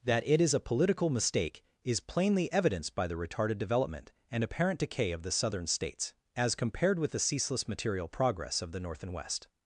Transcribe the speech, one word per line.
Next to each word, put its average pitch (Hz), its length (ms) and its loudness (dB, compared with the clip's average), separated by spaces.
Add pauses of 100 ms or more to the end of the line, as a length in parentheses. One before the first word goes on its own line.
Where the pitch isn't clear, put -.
That 117 220 2
it 156 160 6
is 160 140 4
a 123 40 4
political 170 520 2
mistake 104 520 0 (200)
is 120 160 0
plainly 190 520 2
evidenced 143 440 0
by 92 100 0
the 85 100 -2
retarded 104 440 -2
development 104 520 -2 (200)
and 117 120 0
apparent 175 360 0
decay 113 320 0
of 82 120 -4
the 90 80 -4
Southern 98 360 -2
States, - 460 -4 (220)
as 123 200 0
compared 170 420 2
with 156 140 0
the 110 80 -4
ceaseless - 480 -2
material 98 400 -2
progress 92 560 -2
of 82 80 -8
the 90 80 -6
North 87 240 -6
and 92 100 -6
West. - 340 -8 (180)